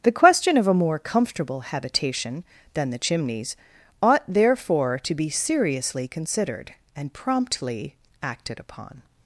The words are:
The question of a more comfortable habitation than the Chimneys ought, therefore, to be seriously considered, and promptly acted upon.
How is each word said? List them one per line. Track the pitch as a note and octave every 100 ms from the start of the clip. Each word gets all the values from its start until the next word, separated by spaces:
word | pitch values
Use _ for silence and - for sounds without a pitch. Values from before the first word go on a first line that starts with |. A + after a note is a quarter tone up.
The | A#3
question | A3+ F4 F4 F#4 C#4+
of | G3
a |
more | F#3 E3+ D#3
comfortable | - A#3 A#3+ - C3 C3+
habitation | A#2+ C#3+ B2 - C#3 B2 A#2+ C#3 - - _
than | - C3+
the | B2
Chimneys | - E3+ C3+ A2+ - - _ _ _ _
ought, | G#3+ D4 -
therefore, | G3 A3+ B3+ - D#3+ B2+ B2+
to | -
be | D#3 D#3
seriously | - - D#4 F#3 C3+ - C3+ B2+
considered, | - D#3+ - - G#2 - - _
and | - C#3+
promptly | - - C4 B3 - B2 A#2 C#3+ _ _ _
acted | C#3 A#2 - A2+
upon. | - - - B2+ _ _